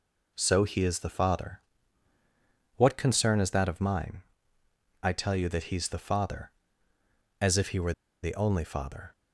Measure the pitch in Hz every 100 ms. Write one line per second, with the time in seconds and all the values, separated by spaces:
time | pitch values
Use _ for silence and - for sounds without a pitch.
0 | _ _ _ - - 95 101 - 92 85
1 | 87 - 95 87 78 - _ _ _ _
2 | _ _ _ _ _ _ _ - 131 -
3 | 135 - 113 107 92 98 92 82 98 95
4 | 78 87 - _ _ _ _ _ _ _
5 | 92 92 - 95 87 85 - 90 - -
6 | - 101 98 69 - _ _ _ _ _
7 | _ _ _ _ 98 92 - 95 87 85
8 | _ _ 85 90 104 95 - 73 69 -
9 | - _ _